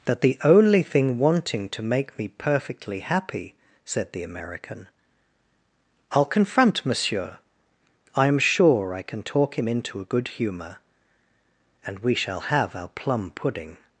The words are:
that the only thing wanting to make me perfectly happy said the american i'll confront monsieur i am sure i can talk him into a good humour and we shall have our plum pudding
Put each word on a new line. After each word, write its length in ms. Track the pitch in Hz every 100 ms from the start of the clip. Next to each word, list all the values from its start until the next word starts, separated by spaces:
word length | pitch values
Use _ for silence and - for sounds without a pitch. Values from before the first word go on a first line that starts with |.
that 160 | - 120
the 180 | 131 -
only 380 | 143 190 214 202
thing 380 | - 143 135 120
wanting 500 | 143 170 - 107 98
to 120 | -
make 360 | 110 123 135 -
me 100 | 104
perfectly 720 | - 151 143 - - - 98
happy 520 | - 180 185 101 95 _ _ _
said 280 | - 120 95
the 100 | 90
american 640 | 87 87 85 87 - - 98 _ _ _ _ _ _ _ _ _ _ _ _
i'll 140 | 147
confront 580 | 143 214 202 - 247 -
monsieur 520 | 139 117 - 101 90 - _ _ _ _ _ _ _
i 100 | - 135
am 120 | 143
sure 540 | - - 175 117 92
i 100 | 92
can 180 | - 110
talk 380 | - 147 139 -
him 80 | 117
into 340 | 120 - 101
a 100 | 95
good 160 | 123 123
humour 520 | - 113 90 82 92 _ _ _ _ _ _ _ _ _ _
and 140 | - 95
we 160 | 117
shall 340 | 120 - 92 -
have 240 | 147 104
our 140 | 92 90
plum 420 | - 147 120 90
pudding 420 | - 139 95 80 - _ _